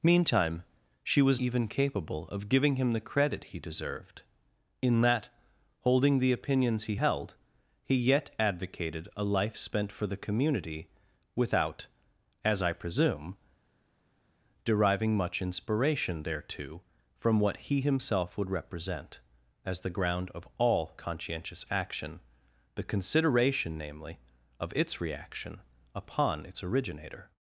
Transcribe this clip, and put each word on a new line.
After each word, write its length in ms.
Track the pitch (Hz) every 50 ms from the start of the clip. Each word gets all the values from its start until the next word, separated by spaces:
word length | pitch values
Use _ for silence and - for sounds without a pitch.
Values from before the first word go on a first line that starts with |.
| -
Meantime 600 | 170 175 175 170 - 127 101 85 82 82 85 - _ _ _ _ _ _ _ _
she 180 | - - 143
was 180 | 139 135 135 123
even 260 | 123 123 120 123 117
capable 600 | 104 - - 139 139 - 98 82 82 85 78 87 -
of 200 | - 101 104 104
giving 280 | 127 135 135 147 139
him 160 | 131 131 123
the 80 | 117 110
credit 440 | - - - 143 143 151 107 - -
he 140 | - - 85
deserved, 640 | - 82 78 - 80 71 69 - - - _ - - _ _ _ _ _ _ _ _ _ _ _
in 200 | - 127 120 113
that, 300 | 117 120 123 110 - - _ _ _ _ _ _ _ _ _ _
holding 380 | _ 127 127 131 131 143 143 131
the 140 | 127 131
opinions 520 | 123 120 - - 139 131 127 120 113 107 -
he 120 | - 104
held, 420 | 107 147 143 90 71 76 - - _ _ _ _ _ _ _ _ _
he 140 | _ - 135
yet 340 | 127 120 123 131 151 - - - -
advocated 720 | 110 104 95 87 95 87 - - 85 80 78 82 85 - _
a 80 | 101 104
life 320 | 101 101 95 101 110 -
spent 340 | - - - - 104 101 98
for 160 | - - 107
the 100 | 95 98
community 720 | - - - 104 113 139 160 139 95 82 82 78 78 80 _ _ _ _ _ _ _ _ _ _
without, 520 | 120 120 - - 92 78 80 78 - - _ _ _ _ _ _ _ _ _ _ _ -
as 180 | 107 107 92
I 100 | 92 87
presume, 640 | 85 - - 87 92 120 165 143 92 73 76 87 101 _ _ _ _ _ _ _ _ _ _ _ _ _ _ _ _ _ _ _ _ _ _ _ _ _ _
deriving 520 | - 110 104 104 98 101 98 110 110 107
much 260 | 101 90 87 - -
inspiration 800 | 92 90 87 - - - 107 110 127 156 151 - - - 85 80
thereto 600 | 76 82 80 78 - - - - 73 67 78 85 _ _ _ _ _ _ _ _
from 220 | - 117 110 107
what 180 | 104 101 - - - -
he 120 | 143 139
himself 580 | 127 147 139 131 - - 110 95 87 87 - -
would 120 | 98 92
represent 680 | 95 85 - _ - 85 - 98 87 73 - - - - _ _ _ _ _ _ _ _ _
as 140 | 95 95 -
the 160 | - 95 87
ground 340 | 101 92 87 87 90 92 85
of 160 | - 85 - - _ -
all 300 | 120 120 107 87 80 - -
conscientious 720 | - - - 85 80 - - 82 82 82 - 82 - - -
action, 500 | 101 98 90 - - - - 78 78 82 - _ _ _ _ _ _ _ _ _ _
the 80 | - 92
consideration, 920 | - - 101 92 - - 160 160 160 120 120 123 139 135 - - 85 80
namely, 420 | 78 76 73 73 78 76 78 85 - _ _ _ _ _ _ _ _
of 120 | 90 85 -
its 240 | 131 165 - - -
reaction 600 | 90 80 73 71 - - - - - 82 82 - - _ _ _ _ _ _
upon 520 | 101 - - - - 147 113 78 76 76
its 160 | - - -
originator. 720 | - 90 104 135 127 104 78 76 78 76 - - - _ _ _ _